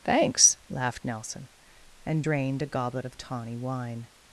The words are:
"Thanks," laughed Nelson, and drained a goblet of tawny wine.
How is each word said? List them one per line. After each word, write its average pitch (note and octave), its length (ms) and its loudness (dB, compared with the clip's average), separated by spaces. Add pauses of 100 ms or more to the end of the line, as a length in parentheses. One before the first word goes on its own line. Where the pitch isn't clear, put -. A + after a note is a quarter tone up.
"Thanks," - 540 6 (120)
laughed B2+ 360 -2
Nelson, B2+ 440 -8 (560)
and D#3 180 0
drained C#3 420 0
a D3 40 -2
goblet B2+ 380 -2
of B2+ 120 -10
tawny A#2 400 -8
wine. A#2+ 500 -6 (260)